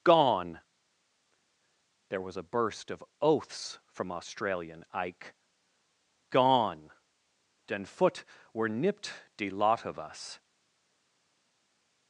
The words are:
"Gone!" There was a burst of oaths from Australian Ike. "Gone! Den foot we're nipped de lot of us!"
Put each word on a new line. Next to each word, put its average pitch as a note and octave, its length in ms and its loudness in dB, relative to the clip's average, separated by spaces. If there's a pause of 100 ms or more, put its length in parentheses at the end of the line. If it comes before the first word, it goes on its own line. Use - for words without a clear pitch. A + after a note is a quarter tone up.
"Gone!" A2 580 4 (1500)
There G2 120 -4
was F#2 160 -10
a F#2 60 -8
burst A2 480 -4
of F2+ 140 -10 (160)
oaths - 680 0
from - 240 -8
Australian F2 840 -6
Ike. F#2 420 -8 (960)
"Gone! A2+ 640 2 (760)
Den G2+ 180 -6
foot - 400 0 (280)
we're A2 160 -2
nipped A#2+ 440 -2 (240)
de G2+ 140 -4
lot G#2 340 2
of F2 140 -6
us!" - 420 -14 (1700)